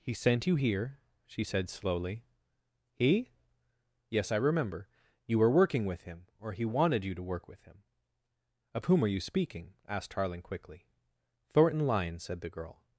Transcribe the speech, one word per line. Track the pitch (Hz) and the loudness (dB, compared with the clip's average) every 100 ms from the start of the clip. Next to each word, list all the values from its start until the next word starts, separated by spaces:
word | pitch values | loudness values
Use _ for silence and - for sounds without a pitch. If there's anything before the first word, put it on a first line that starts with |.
"He | - | -6
sent | 113 123 120 180 | 0 2 2 2
you | |
here," | 165 131 98 123 139 _ _ _ | 2 2 0 -4 -10 _ _ _
she | - | -6
said | 107 98 92 | -2 -2 -4
slowly. | - 95 87 90 110 _ _ _ _ _ _ _ | -4 -2 -2 -2 -8 _ _ _ _ _ _ _
"He?" | _ 123 202 254 _ _ _ _ _ _ _ _ | _ 2 2 -2 _ _ _ _ _ _ _ _
"Yes | 107 - | -2 0
I | |
remember. | 107 139 165 113 - - _ _ _ - | 0 2 0 -2 -6 -12 _ _ _ 0
You | 113 | 4
were | 113 | 6
working | 147 190 123 | 6 4 2
with | 101 90 | -2 -4
him, | 92 85 90 _ | -10 -16 -18 _
or | 110 | -10
he | 104 | -4
wanted | 113 120 165 123 | -2 2 2 2
you | 95 | -2
to | 87 | -6
work | 90 90 - | -6 -6 -8
with | - | -20
him." | - 98 _ _ _ _ _ _ _ _ _ | -20 -20 _ _ _ _ _ _ _ _ _
"Of | 113 | -6
whom | - 180 | 2 4
are | 107 | 4
you | 95 | 0
speaking?" | - 190 175 - 85 _ - | -2 -2 -2 -6 -14 _ -6
asked | 101 - | -6 -6
Tarling | - 95 87 | -4 -4 -4
quickly. | - 92 - 78 _ _ _ _ _ _ _ | -8 -10 -10 -20 _ _ _ _ _ _ _
"Thornton | 147 160 156 143 | 4 4 4 0
Lyne," | 107 85 85 | 0 0 -6
said | - 90 | -8 -8
the | 87 | -8
girl. | - 80 - _ | -10 -12 -14 _